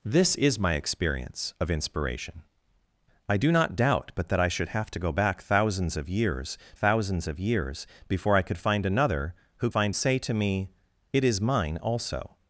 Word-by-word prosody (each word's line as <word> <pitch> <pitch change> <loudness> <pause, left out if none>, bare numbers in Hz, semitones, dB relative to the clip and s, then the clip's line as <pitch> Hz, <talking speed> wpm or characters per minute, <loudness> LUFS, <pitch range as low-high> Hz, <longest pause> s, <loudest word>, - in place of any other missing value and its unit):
This 175 - +5
is 140 -4 +3
my 90 -5 +1
experience 70 -3 -2
of - - -2
inspiration. 75 -6 -4 0.9
I 100 - +3
do 145 +9 +3
not 165 -1 +3
doubt - - +2
but - - -4
that 95 - +1
I 90 - +5
should 85 -1 -2
have 110 +3 -3
to - - -6
go 85 -1 -2
back 100 +1 +1
thousands 100 -5 +1
of 75 +2 -6
years 90 - -2 0.2
thousands 105 -4 +1
of 80 +2 -6
years 95 - -2 0.2
before 95 +2 +2
I 95 - +5
could 85 - -5
find 105 +2 0
another 85 -4 +1 0.2
who 120 - 0
find 105 -4 +1
say 130 +7 +2
to 125 -2 -3
me:" 95 -3 -1 0.4
It 135 0 +3
is 115 -6 +3
mine 95 - 0
also 115 +5 -4
100 Hz, 180 wpm, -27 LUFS, 85-110 Hz, 0.9 s, This